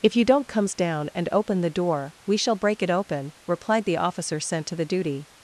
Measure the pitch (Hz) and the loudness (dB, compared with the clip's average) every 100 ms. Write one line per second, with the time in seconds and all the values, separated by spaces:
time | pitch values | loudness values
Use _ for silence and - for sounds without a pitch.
0 | 220 240 233 269 262 220 202 - 175 156 | 4 4 6 4 4 -2 -2 0 -2 -2
1 | 147 - 170 196 214 185 170 156 175 151 | -4 -4 0 0 2 0 0 0 0 0
2 | 139 - - 202 - 214 208 214 180 180 | -4 -8 -2 0 2 0 0 0 0 0
3 | 202 147 139 - - 175 - 220 208 160 | -2 -6 -6 -12 -4 -4 0 0 2 0
4 | 175 180 - 151 - 165 156 165 156 185 | 0 -4 -6 -6 -4 -4 -4 -4 -2 -2
5 | 156 139 147 - | -2 -6 -10 -20